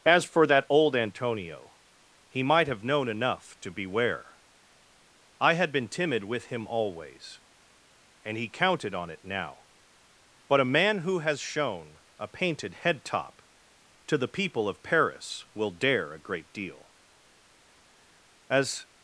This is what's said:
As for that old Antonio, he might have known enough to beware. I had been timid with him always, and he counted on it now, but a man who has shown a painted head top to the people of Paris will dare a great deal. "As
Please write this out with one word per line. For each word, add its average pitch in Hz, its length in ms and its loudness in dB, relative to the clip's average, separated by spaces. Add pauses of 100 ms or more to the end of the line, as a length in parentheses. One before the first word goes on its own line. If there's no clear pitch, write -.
As 170 200 6
for 160 220 6
that 139 200 6
old 147 280 6
Antonio, 101 760 -4 (540)
he 131 140 -4
might 151 260 4
have 110 160 -6
known 135 240 0
enough 113 540 -4
to - 80 -12
beware. 95 680 -4 (1000)
I 147 140 4
had 165 180 0
been 135 160 -2
timid 135 360 -2
with 110 220 -6
him 117 200 -8
always, 92 720 -6 (840)
and 107 140 -6
he 117 120 -6
counted 170 460 0
on 85 160 -6
it 80 120 -14
now, 92 420 -6 (840)
but 139 140 6
a 131 40 4
man 180 340 2
who 180 200 -2
has 151 200 -2
shown 87 600 -6 (200)
a 107 80 -8
painted 151 480 -4
head 170 300 -2
top - 380 -6 (640)
to 156 100 0
the 127 100 -2
people 123 420 -4
of - 140 -8
Paris 120 720 -2
will 104 180 -2
dare 90 420 -2
a 80 60 -16
great 82 320 -8
deal. 87 440 -12 (1500)
"As 135 380 0 (180)